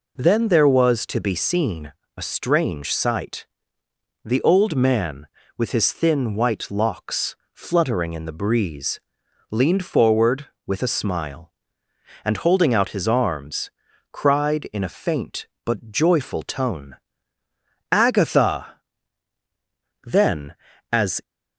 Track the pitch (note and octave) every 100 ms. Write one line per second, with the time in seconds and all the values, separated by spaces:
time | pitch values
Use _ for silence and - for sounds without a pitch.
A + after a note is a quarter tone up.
0 | _ - C3+ A3 A3+ E3+ D3 C3 B2 A#2
1 | - A#2 G2 F2+ - F3+ C#3 E2 D2 _
2 | _ - - - B2 D3+ C#3+ D2+ - -
3 | A#2+ A2+ - - - _ _ _ _ _
4 | _ _ G#2+ B2+ - F#3 G#3 C3+ C3 A#2+
5 | E2+ C#2 D#2+ _ _ - A#2 A#2 - -
6 | E3+ D3 A#2+ G#2 A#2+ G#2+ - G2+ A2 -
7 | - - - - _ - - E3+ C#3 G2+
8 | E2+ E2 D#2+ D#2+ G2+ A#2 F#2 D2 - -
9 | _ _ _ _ _ A2 C#3+ F#3+ F3 C#3+
10 | A2+ A2 A2+ C3+ C#3 _ - F#2+ B2+ -
11 | G#2 F2+ D2+ D2 D#2+ _ _ _ _ _
12 | _ - - G#2+ E3+ F#3 D#3 A2 G2 G2+
13 | F2+ B2 G#2+ D2+ C#2+ - - _ _ _
14 | _ - C#3+ C#3+ D3 D3+ - G#2 F#2 -
15 | - D3+ F2+ - - _ - A2 A2+ G#2
16 | E3 E3 - D#2+ - - B2+ D#2+ C#2 -
17 | _ _ _ _ _ _ _ _ _ F#3
18 | A#3+ G#3+ D#3+ C#3+ G#2+ D2 - _ _ _
19 | _ _ _ _ _ _ _ _ _ _
20 | - F#3 F#3 D#2+ C#2+ - _ _ _ A#2
21 | G2+ - _ _ _